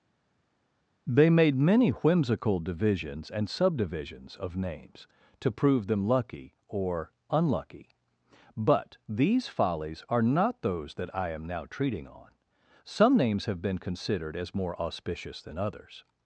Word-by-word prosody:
They 150 +6 +7
made 165 -4 +6
many 205 - +6
whimsical 125 - +2
divisions 80 -4 -2
and 105 -1 -3
subdivisions 85 - -2
of 90 0 -9
names, 90 -5 -8 0.3
to - - -1
prove 130 -2 +2
them 105 -3 0
lucky 105 - -2
or 90 -5 -4 0.2
unlucky. 150 -4 -1 0.7
But - - +1
these 190 - +2
follies 80 -2 -2
are 120 -1 +2
not 180 - +2
those 80 -5 -4
that 90 +1 -8
I 90 -3 -2
am 80 0 -9
now 90 0 -6
treating 110 - -4
on. - - -22 0.5
Some 240 +6 +5
names 105 - +1
have 100 -6 -4
been 95 -2 -2
considered 90 -3 -5
as 90 0 -7
more 90 -3 -3
auspicious 85 -2 -7
than - - -15
others. - - -7
100 Hz, 135 wpm, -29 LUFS, 85-140 Hz, 0.7 s, They